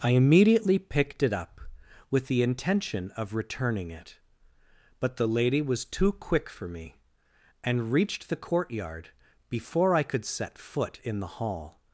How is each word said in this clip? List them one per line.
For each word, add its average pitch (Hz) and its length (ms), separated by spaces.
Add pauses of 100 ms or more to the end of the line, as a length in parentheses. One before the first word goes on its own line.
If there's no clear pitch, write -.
I 120 80
immediately 190 680
picked - 420
it 131 100
up 90 300 (480)
with 131 160
the 127 160
intention 123 720
of 107 200
returning 110 560
it. 82 240 (840)
But 127 180
the 117 100
lady 120 340
was 131 240
too - 280
quick - 360
for - 180
me 85 280 (680)
and 120 280
reached 175 380
the 170 60
courtyard 107 760 (400)
before 170 440
I 160 80
could 127 240
set - 320
foot - 460
in 107 160
the 92 200
hall. 90 420 (120)